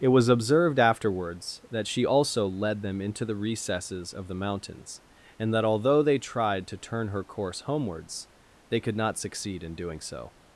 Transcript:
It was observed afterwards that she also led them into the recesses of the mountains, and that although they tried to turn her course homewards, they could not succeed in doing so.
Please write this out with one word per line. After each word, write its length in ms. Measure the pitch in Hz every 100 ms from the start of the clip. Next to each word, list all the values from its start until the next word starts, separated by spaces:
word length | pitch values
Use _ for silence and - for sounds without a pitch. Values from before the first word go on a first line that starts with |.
It 60 | 131
was 220 | 127 120
observed 500 | 123 113 151 170 131
afterwards 840 | 117 110 107 92 87 87 - - -
that 160 | 113
she 220 | 104 - 120
also 400 | 135 143 120 98
led 340 | 95 104 104
them 200 | 101 95
into 220 | 101 104
the 120 | 113
recesses 760 | 104 104 110 - 90 - 92 87
of 140 | - 92
the 60 |
mountains, 680 | 92 101 98 - - - - _ - - -
and 160 | 110
that 100 | 110
although 380 | 110 107 120 147
they 160 | 151 139
tried 480 | - 123 107 98 95
to 100 | 98
turn 320 | - 113 110
her 140 | 101
course 380 | 92 - 95 -
homewards, 640 | - 151 117 82 82 - - _ _ _ _
they 80 | 117
could 160 | 117
not 240 | 107 110 -
succeed 440 | 101 - 104 92
in 120 | 82
doing 260 | 82 87 80
so. 320 | - 64 57 _ _